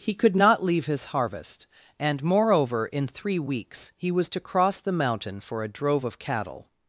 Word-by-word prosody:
He 215 Hz, -3 st, -2 dB
could 210 Hz, -1 st, +4 dB
not 205 Hz, +2 st, +7 dB
leave 170 Hz, -4 st, +1 dB
his 145 Hz, -4 st, -2 dB
harvest, -, -, -4 dB, 0.3 s
and 145 Hz, -1 st, -1 dB
moreover 165 Hz, -, +3 dB
in 140 Hz, -1 st, -3 dB
three 180 Hz, +9 st, -4 dB
weeks 135 Hz, -, -6 dB
he 180 Hz, -, -3 dB
was 180 Hz, -1 st, 0 dB
to 185 Hz, -, -3 dB
cross 185 Hz, +2 st, +1 dB
the 195 Hz, -, -3 dB
mountain 110 Hz, -, -2 dB
for 110 Hz, +1 st, -7 dB
a 110 Hz, -, -4 dB
drove 145 Hz, +4 st, -1 dB
of 115 Hz, -, -6 dB
cattle. -, -, -6 dB
150 Hz, 190 wpm, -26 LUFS, 130-190 Hz, 0.3 s, not